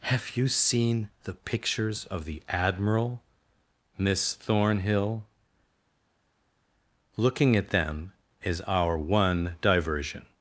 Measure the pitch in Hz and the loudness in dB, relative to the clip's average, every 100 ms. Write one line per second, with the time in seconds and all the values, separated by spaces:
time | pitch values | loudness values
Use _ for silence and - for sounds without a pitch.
0 | - 127 - 120 131 - - 120 117 117 | -2 -2 -2 -2 -2 0 0 2 2 0
1 | 107 _ - 92 - 113 - - 110 104 | -4 _ -12 -12 -6 -4 -4 -2 -4 -4
2 | - 92 80 76 - 90 92 92 104 110 | -8 -8 -8 -10 -6 0 0 0 0 2
3 | 120 123 _ _ _ _ _ _ _ - | 0 -6 _ _ _ _ _ _ _ -2
4 | 98 95 - - - 107 104 104 98 104 | 0 0 -2 -8 0 2 2 0 0 0
5 | 104 113 107 _ _ _ _ _ _ _ | 0 -4 -10 _ _ _ _ _ _ _
6 | _ _ _ _ _ _ _ _ _ _ | _ _ _ _ _ _ _ _ _ _
7 | _ - 123 - 139 107 - 95 78 78 | _ 0 0 4 4 4 2 0 0 -4
8 | 90 _ _ _ 95 85 92 95 85 82 | -10 _ _ _ -4 -4 0 0 2 0
9 | 78 107 95 87 87 85 104 90 80 76 | 0 2 2 2 -2 0 2 2 2 -4
10 | 73 - - _ | -6 -12 -18 _